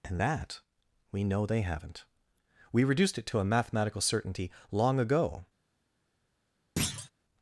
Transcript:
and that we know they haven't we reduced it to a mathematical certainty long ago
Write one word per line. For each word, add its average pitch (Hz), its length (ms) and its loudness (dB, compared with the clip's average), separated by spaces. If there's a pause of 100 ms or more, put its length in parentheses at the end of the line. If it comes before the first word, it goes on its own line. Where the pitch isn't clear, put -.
and 90 180 -2
that 110 420 -2 (500)
we 101 140 -2
know 101 200 2
they 110 180 0
haven't 85 420 -6 (680)
we 120 140 4
reduced 139 340 2
it 110 80 -10
to 113 120 0
a 95 60 2
mathematical 107 560 0
certainty 98 500 -2 (200)
long 127 300 2
ago 123 440 0 (2000)